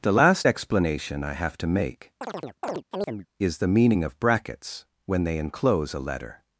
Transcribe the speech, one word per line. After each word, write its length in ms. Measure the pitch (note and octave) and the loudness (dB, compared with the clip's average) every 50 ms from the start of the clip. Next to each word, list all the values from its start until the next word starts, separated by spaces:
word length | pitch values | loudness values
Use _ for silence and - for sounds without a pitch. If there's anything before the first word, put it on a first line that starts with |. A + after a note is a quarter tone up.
| - | 2
The 80 | G#2+ | 2
last 380 | G2 A#2 C#3+ F3 F#3+ - - | 4 6 6 6 4 4 2
explanation 760 | B2+ - - - _ - G2 F2 D#2+ D2+ C#2+ - - D2 D2 C#2+ | 0 0 0 -4 _ 2 2 2 2 0 -4 -4 -6 -6 -6 -4
I 100 | C#2+ C#2+ | -6 -4
have 240 | D2 E2+ D#2+ - | -4 -4 -6 -4
to 100 | - E2+ | -4 -2
make, 440 | E2 F2 - D2 B1+ - _ - _ _ _ B3 A#3 - - - B2 - _ - - G#3 E3 - _ - F#3+ G3+ - A2+ G2+ F#2 _ _ _ | 0 0 0 0 -2 -6 _ -20 _ _ _ -12 -10 -10 -10 -12 -12 -12 _ -8 -6 -6 -8 -8 _ -8 -8 -6 -6 -8 -10 -12 _ _ _
is 200 | G2+ F2+ D#2+ - | -2 -2 0 0
the 100 | G2+ F2+ | 0 2
meaning 340 | F#2+ A2+ A#2+ A#2+ A2 F#2 | 4 6 6 6 4 2
of 160 | E2 D2 - _ | 0 -2 -6 _
brackets 680 | - A#2 A#2 G#2+ - - B1+ _ - - - - - _ _ _ _ | 0 2 2 2 -2 -8 -14 _ -14 -16 -16 -16 -18 _ _ _ _
when 160 | - F#2+ F2+ | -2 0 0
they 160 | F2 E2 D#2+ D#2 | 0 0 -2 -2
enclose 560 | D#2 D#2 - - - C3 G#2+ E2 D2+ C#2+ - | -4 -6 -6 0 2 2 2 2 0 -2 -6
a 60 | C#2+ | -6
letter. 420 | C2 C#2+ C2+ C2 B1+ A1+ - _ _ _ _ | -6 -6 -8 -8 -10 -14 -16 _ _ _ _